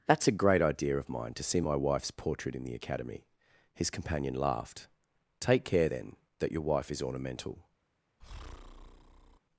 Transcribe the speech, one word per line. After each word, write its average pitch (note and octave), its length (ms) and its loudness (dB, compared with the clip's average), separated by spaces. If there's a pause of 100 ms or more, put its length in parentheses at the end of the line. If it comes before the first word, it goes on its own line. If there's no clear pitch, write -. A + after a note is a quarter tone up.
That's - 200 6
a C3+ 40 8
great G2 300 6
idea C#2+ 360 4
of C#2 120 -4
mine A#1+ 260 -6
to - 80 -8
see - 180 0
my D2+ 160 2
wife's C#2 360 0
portrait C#2 440 -4
in C2 80 -8
the B1 100 -8
Academy.' A#1+ 520 -8 (480)
His - 160 -2
companion C#2+ 440 -4
laughed. C2 540 -4 (520)
'Take B2+ 260 4
care, E2 240 4
then, A1 300 -6 (220)
that - 120 0
your D#2+ 120 -2
wife D2 280 0
is C#2+ 100 -6
ornamental. C2 680 -6 (1900)